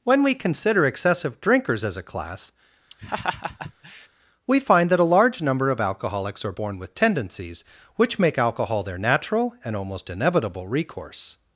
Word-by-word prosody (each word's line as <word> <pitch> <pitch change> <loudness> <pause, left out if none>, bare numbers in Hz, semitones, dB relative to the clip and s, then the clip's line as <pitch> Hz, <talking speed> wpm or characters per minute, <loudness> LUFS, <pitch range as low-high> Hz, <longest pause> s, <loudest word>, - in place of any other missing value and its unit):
When 265 +2 +5
we 275 -1 +4
consider 195 -2 +1
excessive 155 -1 +1
drinkers 255 +6 +2
as - - -3
a - - -8
class, - - -10 2.0
we 270 +2 +4
find 175 -9 +5
that 180 -1 +5
a - - +7
large 190 +3 +4
number 135 -1 +1
of 125 -4 -2
alcoholics 100 0 -4
are 105 - -4
born 100 +1 -7
with 95 0 -14
tendencies 95 - -1 0.3
which 230 +2 +2
make 165 -8 +2
alcohol 115 -2 0
their 95 -3 -8
natural 155 - +1
and 110 - -6
almost 95 -2 -8
inevitable 100 - -1
recourse. 145 - -6
140 Hz, 150 wpm, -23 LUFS, -, 2.0 s, a